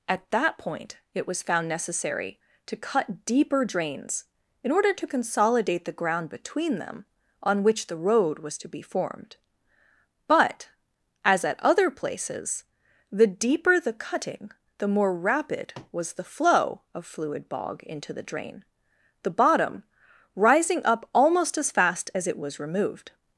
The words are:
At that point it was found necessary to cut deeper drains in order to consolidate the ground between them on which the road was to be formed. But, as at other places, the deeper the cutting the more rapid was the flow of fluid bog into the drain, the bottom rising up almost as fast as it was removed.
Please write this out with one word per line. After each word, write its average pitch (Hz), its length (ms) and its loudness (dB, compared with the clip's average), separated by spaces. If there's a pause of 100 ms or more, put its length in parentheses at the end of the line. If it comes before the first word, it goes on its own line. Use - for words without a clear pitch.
At 190 240 -4
that 277 260 0
point - 400 -10 (160)
it 180 140 -4
was 185 160 -6
found 170 240 0
necessary 160 720 -6 (260)
to - 100 -8
cut - 500 -4
deeper 269 400 2
drains 160 600 -6 (380)
in 233 80 -2
order 403 220 2
to - 140 -6
consolidate 226 760 0
the 175 60 -6
ground 165 380 -4
between 294 500 -4
them - 260 -12 (360)
on 202 220 0
which 220 240 2
the 170 100 -8
road 175 420 2
was 151 200 -10
to - 100 -14
be 147 120 -10
formed. - 560 -6 (920)
But, - 420 4 (560)
as 190 180 4
at 147 180 -4
other 349 280 4
places, - 760 -8 (480)
the 214 160 6
deeper 302 520 2
the 254 140 -4
cutting - 580 -8 (260)
the 202 100 -2
more 202 280 2
rapid 185 580 -2 (180)
was 170 220 -6
the 180 100 -10
flow - 580 2 (140)
of 175 100 -8
fluid 147 420 -8
bog 113 360 -6
into - 300 -10
the - 100 -8
drain, - 420 -10 (560)
the 185 100 -2
bottom 226 520 4 (520)
rising 294 500 4
up 226 280 2
almost 320 440 4
as 302 140 -2
fast 175 420 2
as 175 140 -2
it 170 120 -4
was 143 200 -8
removed. 160 520 -4 (260)